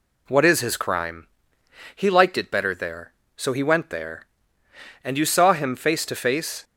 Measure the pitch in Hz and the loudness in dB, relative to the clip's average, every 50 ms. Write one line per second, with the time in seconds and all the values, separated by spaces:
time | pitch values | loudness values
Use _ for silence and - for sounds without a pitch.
0 | _ _ _ _ _ _ 123 139 147 170 165 117 120 113 - - - - 92 87 | _ _ _ _ _ _ 2 4 6 6 4 2 0 -4 -6 -4 -2 -2 -2 -2
1 | 85 82 82 82 82 _ _ _ _ _ _ _ _ _ _ - - - - - | -4 -6 -10 -14 -20 _ _ _ _ _ _ _ _ _ _ -20 -20 -20 -10 -2
2 | 190 202 185 180 185 180 - 117 98 _ - 101 95 98 92 - 92 85 82 85 | -2 4 6 6 6 4 2 -6 -6 _ -4 -2 -2 -2 -4 -4 -6 -8 -8 -12
3 | 87 - _ _ _ _ _ - - 139 127 139 139 147 160 170 151 _ - 82 | -16 -20 _ _ _ _ _ -6 -6 -4 -4 -2 0 0 0 0 0 _ -10 -8
4 | 80 80 80 - - _ _ _ _ _ _ _ _ _ _ - - - - _ | -8 -10 -12 -16 -18 _ _ _ _ _ _ _ _ _ _ -20 -20 -20 -20 _
5 | _ 131 135 139 156 147 - - 175 190 185 147 151 131 127 - - 151 160 151 | _ -6 -2 -2 -2 0 4 6 6 6 6 2 -2 -4 -4 -2 -2 -2 -2 -2
6 | - - 127 - - 123 127 160 160 - - - - _ _ | -6 -8 -8 -2 -2 -2 -2 -2 -4 -8 -10 -12 -14 _ _